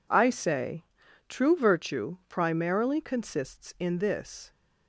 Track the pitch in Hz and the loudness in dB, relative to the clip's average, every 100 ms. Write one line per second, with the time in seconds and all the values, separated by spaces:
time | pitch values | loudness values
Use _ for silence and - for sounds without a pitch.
0 | _ 180 247 240 180 139 120 160 _ _ | _ 4 4 2 -2 -2 -4 -8 _ _
1 | _ _ _ - 277 349 226 170 - 135 | _ _ _ 0 2 4 4 4 0 -4
2 | 110 180 _ - 165 165 170 190 247 302 | -6 -8 _ -2 0 0 0 0 0 -2
3 | - 247 - 151 131 - - - 180 175 | -4 -6 -4 -6 -6 -10 -20 -6 -4 0
4 | 208 92 - - - _ _ _ | -2 -2 -8 -18 -20 _ _ _